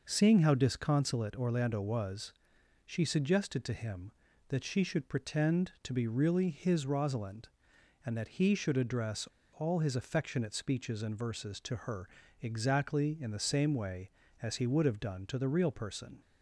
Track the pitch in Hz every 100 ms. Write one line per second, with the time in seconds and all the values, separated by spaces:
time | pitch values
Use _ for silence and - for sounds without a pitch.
0 | - - 208 220 156 135 131 - - 147
1 | 135 123 104 120 120 120 120 110 101 117
2 | 98 104 - _ _ _ _ _ - -
3 | 156 160 139 196 - 139 - 113 113 90
4 | 98 _ _ _ _ 135 - 196 180 165
5 | - 135 - 151 156 170 180 - - 127
6 | 117 117 160 175 185 143 180 170 135 143
7 | 147 127 101 104 - _ _ _ _ _
8 | - 113 107 - 190 208 - 131 120 120
9 | 110 101 - _ _ - 156 180 156 123
10 | - 160 - 127 110 - - 131 - 107
11 | 110 107 117 110 107 101 - 117 - 104
12 | 90 - - _ 117 113 120 139 139 151
13 | 147 160 120 104 - 143 151 139 98 92
14 | 95 _ _ _ 113 - 123 143 147 104
15 | 110 92 95 131 135 160 175 - 104 -
16 | 117 131 _ _